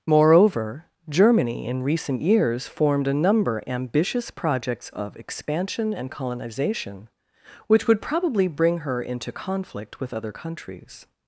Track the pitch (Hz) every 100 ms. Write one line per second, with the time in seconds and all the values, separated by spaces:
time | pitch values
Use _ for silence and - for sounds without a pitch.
0 | - 151 156 165 208 120 110 139 _ _
1 | - 147 214 226 120 123 120 127 131 156
2 | - 127 160 220 131 117 - - 151 143
3 | 139 143 175 220 147 110 - 127 127 147
4 | 175 247 - - 165 131 123 117 - -
5 | 104 - - - - 156 190 - 220 208
6 | 131 - 131 123 120 113 156 220 - 98
7 | 107 _ _ _ - - _ 214 - 220
8 | - 320 359 220 185 147 165 170 147 123
9 | - 123 - - - 190 185 101 107 -
10 | 127 117 107 - 165 165 - 95 - -
11 | - _